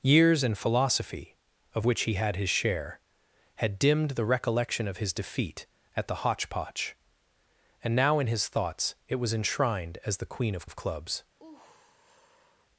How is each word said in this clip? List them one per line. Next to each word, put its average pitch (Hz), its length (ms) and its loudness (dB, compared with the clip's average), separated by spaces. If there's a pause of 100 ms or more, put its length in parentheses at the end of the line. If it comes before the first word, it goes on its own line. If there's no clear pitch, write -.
Years 156 400 6
and 110 140 2
philosophy, - 800 0 (380)
of 107 100 0
which 117 200 2
he 113 100 0
had 101 240 -2
his 98 120 -2
share, 85 520 -2 (540)
had 104 220 -2
dimmed 147 340 4
the 120 140 -2
recollection 117 640 0
of 95 120 -6
his 98 140 -2
defeat - 540 -4 (300)
at 107 100 -2
the - 160 -2
"Hotch - 260 -2
Potch". - 460 -6 (880)
and 117 120 0
now 143 240 4
in 131 80 0
his 110 200 -2
thoughts - 480 -4 (140)
it 135 80 -2
was 120 160 -2
enshrined 107 720 -2
as 104 120 -2
the - 80 -8
Queen 110 300 -2
of 87 120 -10
of - 120 -16
Clubs. 78 480 -6 (1600)